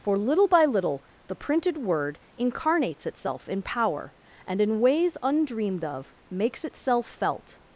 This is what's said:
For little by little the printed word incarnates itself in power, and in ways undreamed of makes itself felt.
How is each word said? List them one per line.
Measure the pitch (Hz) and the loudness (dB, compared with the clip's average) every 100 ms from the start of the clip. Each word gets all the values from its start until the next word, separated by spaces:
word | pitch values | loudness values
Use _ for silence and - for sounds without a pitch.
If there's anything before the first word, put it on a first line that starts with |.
For | - 196 | 0 0
little | 214 330 392 | 2 4 6
by | 349 | 6
little | 311 214 170 139 - - - | 4 2 0 -4 -8 -20 -12
the | |
printed | 190 - 311 359 311 | -10 0 0 0 -2
word | 220 160 143 147 - | 0 0 0 -6 -20
incarnates | - 247 - 311 339 208 147 | -4 -4 0 0 2 0 -2
itself | 165 - 143 131 - | -8 -4 -4 -6 -6
in | 196 | -6
power, | - 240 220 147 - - - - - | -4 -2 0 -2 -8 -16 -20 -18 -6
and | 190 | 0
in | 208 220 | 2 4
ways | 247 302 339 - | 4 4 0 0
undreamed | 262 302 302 226 208 185 | 0 0 0 -2 -4 -2
of | 151 135 135 - - | -6 -8 -12 -20 -10
makes | 185 233 - | -2 -2 -2
itself | 302 - - 240 | -6 -2 0 0
felt. | 226 - 180 139 - - - | -2 -2 -2 -2 -10 -20 -20